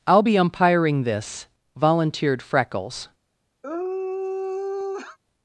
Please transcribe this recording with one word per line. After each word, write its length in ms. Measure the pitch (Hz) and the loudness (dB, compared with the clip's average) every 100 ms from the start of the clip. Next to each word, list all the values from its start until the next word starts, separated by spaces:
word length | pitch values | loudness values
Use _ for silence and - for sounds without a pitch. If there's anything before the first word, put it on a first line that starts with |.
| - | 6
I'll 160 | 190 | 4
be 180 | 226 202 | 6 2
umpiring 640 | 175 - 175 175 160 143 | 2 4 4 4 2 2
this," 460 | 120 104 - - - _ _ - | 0 -2 -4 -14 -18 _ _ 0
volunteered 640 | 151 165 156 - 151 127 | 2 4 0 0 -2 -2
Freckles. 680 | - 143 120 104 98 - - _ _ _ _ _ 269 330 370 381 370 381 381 381 381 381 392 392 392 392 - - _ _ | 0 0 0 -6 -8 -12 -16 _ _ _ _ _ -10 -8 -6 -6 -6 -6 -6 -6 -8 -8 -8 -8 -8 -10 -14 -20 _ _